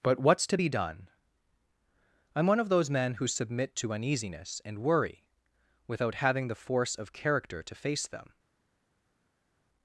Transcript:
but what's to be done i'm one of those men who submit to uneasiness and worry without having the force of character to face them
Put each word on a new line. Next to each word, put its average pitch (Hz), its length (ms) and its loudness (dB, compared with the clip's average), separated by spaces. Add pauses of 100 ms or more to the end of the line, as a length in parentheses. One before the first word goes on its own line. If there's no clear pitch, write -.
but 127 160 4
what's 147 280 6
to 196 100 2
be 175 160 2
done 92 400 -4 (1300)
i'm 156 100 2
one 208 140 6
of 214 100 -2
those 170 200 4
men 127 260 0
who 123 120 0
submit 120 500 -4
to 110 160 -2
uneasiness 107 720 -4
and 107 160 -10
worry 143 480 0 (600)
without 117 280 -2
having 131 320 2
the 113 80 -4
force 123 400 -2
of 104 180 -12
character 127 500 -2
to - 120 -12
face 147 300 -4
them - 280 -14 (1500)